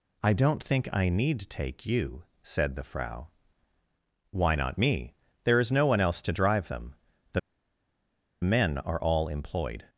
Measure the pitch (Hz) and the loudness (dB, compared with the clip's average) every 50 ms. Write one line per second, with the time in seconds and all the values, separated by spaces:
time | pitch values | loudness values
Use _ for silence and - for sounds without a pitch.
0 | _ _ _ _ - 110 107 90 131 147 156 110 - - 135 131 120 - - 101 | _ _ _ _ 2 2 4 4 4 2 2 -2 -2 0 0 0 0 0 0 2
1 | 92 90 87 98 120 156 151 107 98 - - - 73 65 65 - - - 117 123 | 2 2 2 2 2 0 -2 -4 -6 -10 -6 -6 -6 -6 -6 -8 -4 -2 -2 -2
2 | 76 67 64 78 - _ _ _ _ - - - 76 71 65 69 67 - - 71 | -2 -4 -6 -12 -18 _ _ _ _ -6 0 0 0 0 -2 -6 -10 -8 -8 -8
3 | 62 58 57 60 67 - _ _ _ _ _ _ _ _ _ _ _ _ _ _ | -6 -6 -8 -12 -12 -16 _ _ _ _ _ _ _ _ _ _ _ _ _ _
4 | _ _ _ _ _ _ - 92 87 80 80 73 67 65 - - 107 143 113 71 | _ _ _ _ _ _ -2 0 2 2 2 2 0 -2 0 0 0 0 0 -2
5 | 60 62 _ _ _ _ _ _ _ 120 120 120 120 113 131 139 147 143 120 104 | -4 -10 _ _ _ _ _ _ _ 2 2 2 2 2 2 2 4 4 4 4
6 | 95 87 87 - - - - - 95 98 107 104 - - 64 60 60 65 - _ | 2 2 0 0 -4 -4 0 2 2 2 2 0 -2 -4 -10 -10 -10 -14 -16 _
7 | _ _ _ _ _ _ - 92 - _ _ _ _ _ _ _ _ _ _ _ | _ _ _ _ _ _ -4 -4 -4 _ _ _ _ _ _ _ _ _ _ _
8 | _ _ _ _ _ _ _ _ 90 92 107 127 117 82 73 69 - 87 82 - | _ _ _ _ _ _ _ _ 0 2 4 4 2 2 0 -2 -4 -4 -4 0
9 | - 80 82 80 80 80 78 73 - - - 90 78 60 57 53 - _ _ | 0 2 2 2 0 -2 -4 -6 -6 -4 -4 -4 -4 -4 -6 -10 -14 _ _